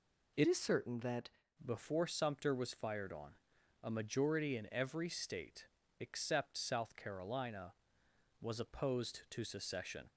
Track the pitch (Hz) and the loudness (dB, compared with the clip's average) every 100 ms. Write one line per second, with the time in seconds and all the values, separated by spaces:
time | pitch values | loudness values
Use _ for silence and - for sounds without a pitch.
0 | _ _ _ - 151 359 - 165 - 120 | _ _ _ 4 6 6 4 2 2 -2
1 | 123 120 - _ _ _ 127 113 - 151 | 0 -2 -6 _ _ _ -4 -4 0 2
2 | 170 - 156 143 147 127 123 - 113 107 | 2 2 2 2 2 2 0 -2 -2 -2
3 | 98 80 73 - _ _ _ _ 117 110 | -4 -6 -10 -14 _ _ _ _ -2 -2
4 | 107 131 143 156 151 123 104 117 131 160 | 2 4 4 4 2 0 -2 0 0 -2
5 | 170 - - 95 76 - - _ _ _ | -4 -4 -4 -4 -6 -14 -18 _ _ _
6 | - - - 151 - - - 123 113 - | -8 -4 2 2 0 -4 0 0 0 -6
7 | 110 95 92 131 123 104 90 - _ _ | -6 -4 -2 -2 -2 -6 -10 -12 _ _
8 | _ _ _ _ 113 113 110 - 139 127 | _ _ _ _ -4 -2 -4 0 2 2
9 | 117 - - - 110 101 - 92 - 82 | 0 -6 -8 -6 -4 -4 -2 -2 -4 -8
10 | 62 | -10